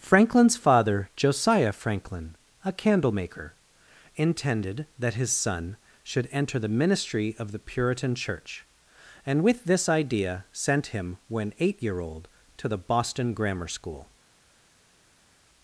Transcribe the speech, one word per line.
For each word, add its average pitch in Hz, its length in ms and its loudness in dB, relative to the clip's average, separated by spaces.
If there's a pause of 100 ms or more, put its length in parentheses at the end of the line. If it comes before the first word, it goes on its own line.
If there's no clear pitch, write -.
Franklin's 226 560 6
father, 107 580 4
Josiah 139 560 2
Franklin, 92 640 -6 (300)
a 190 80 -4
candle 190 380 2
maker, 87 440 -8 (600)
intended 139 720 -2 (100)
that 120 160 -2
his 120 180 -2
son 90 460 -4 (260)
should 127 280 -4
enter 139 260 -4
the 110 100 -4
ministry 113 720 -2
of 107 140 -10
the 104 80 -10
Puritan 123 560 -2
Church, - 500 -10 (600)
and 147 160 0
with 240 220 2
this 175 220 2
idea 113 640 -2
sent 143 360 0
him, 90 400 -6
when 107 320 -4
eight 190 240 0
year 98 160 -2
old, 80 280 -10 (300)
to - 100 -6
the 107 120 -2
Boston 117 560 0
Grammar 95 320 -2
School. 73 420 -12 (1500)